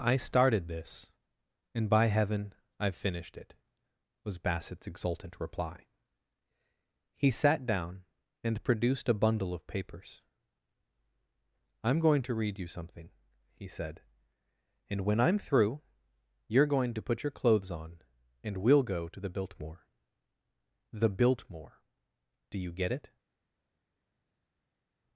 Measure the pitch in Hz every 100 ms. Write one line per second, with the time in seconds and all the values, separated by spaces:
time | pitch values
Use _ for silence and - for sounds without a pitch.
0 | 120 127 - 127 131 107 82 82 - -
1 | - _ _ _ _ _ _ 117 107 107
2 | 113 107 104 104 104 - _ _ 101 -
3 | 98 87 82 - - - _ _ _ _
4 | _ _ 107 90 92 85 - 90 - 85
5 | 87 85 85 - 82 - 82 - _ _
6 | _ _ _ _ _ _ _ _ _ _
7 | _ _ 139 - 143 156 120 98 85 92
8 | - _ _ _ 117 110 - 110 120 135
9 | - 107 110 110 92 87 - 98 - 98
10 | - - _ _ _ _ _ _ _ _
11 | _ _ _ _ _ _ _ _ 113 156
12 | 160 147 123 113 107 98 90 - 87 85
13 | 82 _ _ _ _ _ 95 - 80 80
14 | _ _ _ _ _ _ _ _ _ 101
15 | 98 110 131 202 - 131 107 147 _ _
16 | _ _ _ _ _ 117 147 139 123 113
17 | - 113 147 - 123 110 95 82 82 85
18 | _ _ _ _ 107 98 104 143 123 90
19 | 85 - 95 95 92 - 78 82 _ _
20 | _ _ _ _ _ _ _ _ _ 107
21 | 110 95 123 127 - 82 80 _ _ _
22 | _ _ _ _ _ 101 90 87 92 139
23 | - _ _ _ _ _ _ _ _ _
24 | _ _ _ _ _ _ _ _ _ _
25 | _